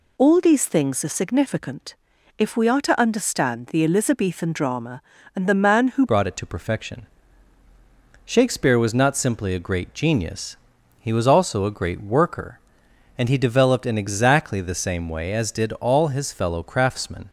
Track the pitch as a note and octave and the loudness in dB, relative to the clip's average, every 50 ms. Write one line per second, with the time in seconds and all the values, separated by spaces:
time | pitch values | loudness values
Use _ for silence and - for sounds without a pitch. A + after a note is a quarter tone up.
0 | _ _ _ - B3 D4 E4 F4+ - E4+ D#4 B3 - - - E3 C#3+ C3+ B2+ - | _ _ _ 2 4 6 6 6 6 6 4 4 2 0 0 0 0 0 -2 -4
1 | - D3+ - - G3 - B3 C#4 C#4 - - E3 - - A#2+ - _ - - _ | -6 -6 -4 -6 -4 0 0 0 0 0 -2 -6 -6 -8 -12 -12 _ -20 -20 _
2 | _ _ _ _ _ _ _ _ G#3+ - - A#3 A3+ A3+ B3 C#4+ - - - - | _ _ _ _ _ _ _ _ -2 0 0 0 2 2 2 0 2 0 2 2
3 | A#3+ A3+ G#3+ A3 - - - - D#3 B2+ A#2 A#2 A#2+ - - D#3+ D#3+ D#3+ E3+ G#3 | 2 2 0 -2 -6 -4 -2 0 -2 -2 -2 -6 -8 -4 0 0 2 2 2 2
4 | - - C#4+ - F3+ F#3+ - - F3 E3+ D#3 - D3+ C3 B2 B2 A#2 A#2+ B2+ C#3 | 2 0 0 0 0 -2 -2 -4 -6 -6 -2 -2 -2 -2 -2 -4 -8 -10 -14 -16
5 | _ _ _ - - - _ G#3 F#3 G3+ G3+ G3 G3 G3+ G#3 A3+ B3+ B3+ - - | _ _ _ -20 -20 -12 _ -4 0 0 2 4 4 4 4 4 2 2 2 0
6 | C4+ - A2+ G2+ G2+ F#2 - - - - - F2 - - A2 G#2+ - - - - | 2 2 2 2 2 0 -4 -8 -10 -10 -10 -8 -4 -4 -4 -4 -6 -12 -14 -16
7 | G#2 _ _ _ _ _ _ _ _ _ _ _ _ _ _ _ _ _ _ _ | -16 _ _ _ _ _ _ _ _ _ _ _ _ _ _ _ _ _ _ _
8 | _ _ - - _ - - A3+ C4 A#3+ - - - C#3 B2 A#2 A#2 A2 A2 B2 | _ _ -20 -20 _ 0 2 2 2 2 0 0 2 2 4 4 2 2 2 2
9 | C3+ C#3 C3+ - - C3 A2+ - A2 F#2+ F#2 F2+ F2 - F#2+ F2+ F2+ - _ - | 2 2 0 0 -2 -2 -2 -2 -4 -4 -4 -4 -4 -4 -4 -4 -4 -6 _ -2
10 | C#3+ D#3+ D#3+ A2+ E2 D#2+ - - - - - _ _ _ _ _ _ _ _ _ | 0 0 0 0 -2 -4 -8 -12 -14 -14 -16 _ _ _ _ _ _ _ _ _
11 | _ A2+ A2+ A2+ A2+ C3 C#3+ F3+ F3+ - - G#2 G2 G#2 G#2 - - F2 F2+ A2 | _ -2 -2 0 4 4 4 4 4 2 -2 -2 -2 -2 -4 -4 -4 -4 -4 -6
12 | G#2+ G2+ A2 C#3+ F3 E3+ - - - - - _ _ _ _ _ _ _ _ _ | -8 -2 0 0 0 0 -2 -12 -14 -14 -18 _ _ _ _ _ _ _ _ _
13 | _ _ _ - B2 A#2+ C#3 C3 B2+ B2 A2+ C3+ C3 C3 C3 B2 - B2 A2+ G#2+ | _ _ _ -4 0 0 2 0 0 2 4 4 4 4 4 0 0 -2 -2 -2
14 | G2+ G#2+ G2+ G2 A#2+ B2 C#3 D#3 - - A2 G2 F2+ E2+ F2+ - - G2 F2+ E2+ | -2 -4 -2 2 4 4 4 4 2 -2 -6 -6 -4 -4 -6 -4 -4 -4 -4 -4
15 | E2+ E2 D#2+ D#2+ E2 F#2 G2+ A2+ A#2 G#2+ - - A2 G#2+ G#2+ - - A#2+ C3 D3 | -4 -6 -6 -6 -6 -4 -4 -4 -4 -4 -4 -4 -4 -4 -4 -6 -2 0 2 2
16 | E3 D3+ B2+ C#3 C#3+ - - - G2 F2 E2+ E2+ E2 - - C3 C3 C3 - - | 2 0 -2 -4 -6 -8 -6 -4 -4 -2 -2 -4 -8 -4 -2 0 0 0 -2 -6
17 | - - F2 F2+ F2+ - | -12 -10 -12 -16 -16 -16